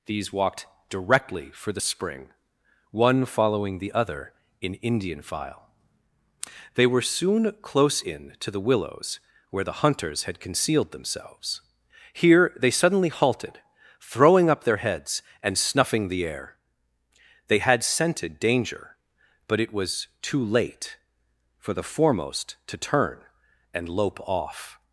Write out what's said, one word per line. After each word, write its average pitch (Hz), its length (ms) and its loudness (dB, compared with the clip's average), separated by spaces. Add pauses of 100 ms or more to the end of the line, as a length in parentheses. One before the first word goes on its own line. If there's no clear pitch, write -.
These 104 280 -4
walked 98 320 -2 (240)
directly 95 600 0
for - 200 -8
the 95 100 -6
spring, 67 500 -8 (640)
one 123 340 4
following 104 540 0
the 98 120 -6
other 90 420 -4 (280)
in 92 140 -6
Indian 98 460 -4
file. 71 460 -12 (1080)
They 123 120 6
were 123 140 4
soon 202 600 0
close 139 400 2
in 73 380 -12
to - 120 -8
the 98 100 -4
willows 101 580 -2 (320)
where 98 140 -4
the 87 180 -4
hunters 95 400 0
had - 180 -10
concealed 123 500 -2
themselves. - 720 -10 (520)
Here 170 440 6
they 127 140 2
suddenly 185 380 2
halted, - 500 -2 (420)
throwing 170 480 6
up 147 140 2
their 110 140 4
heads 90 440 -4 (220)
and 98 140 0
snuffing 117 500 0
the 87 180 -2
air. 71 320 -10 (880)
They 110 120 4
had 120 240 4
scented 120 560 -2
danger, - 580 -2 (500)
but 107 120 0
it 110 140 -2
was 98 340 -4 (140)
too 139 220 -2
late 107 540 -2 (600)
for - 160 -8
the 87 100 -4
foremost 107 720 -2 (120)
to 101 100 -12
turn 113 460 -2 (500)
and 87 160 -6
lope 95 320 -2
off. - 580 -8 (140)